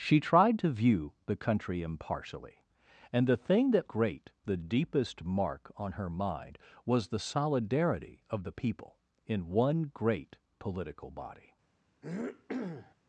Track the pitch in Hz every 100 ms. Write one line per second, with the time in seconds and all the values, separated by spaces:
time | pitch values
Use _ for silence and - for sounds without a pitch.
0 | - 151 - 165 214 220 170 113 120 101
1 | 73 _ - 104 - 104 - 87 82 80
2 | - - - - - _ _ _ _ -
3 | - 123 127 120 - 196 269 208 - 107
4 | 113 73 - _ - 92 82 117 170 147
5 | 120 - 82 95 90 69 - - 101 90
6 | 92 85 98 76 67 - - - - 123
7 | 104 107 - 147 151 135 104 131 170 90
8 | - - _ 107 85 - 120 - - _
9 | _ _ - 107 85 98 131 165 151 -
10 | 110 107 131 - _ _ - 92 90 -
11 | 65 65 - - - _ _ _ _ _
12 | 151 185 247 - _ 262 196 147 104 _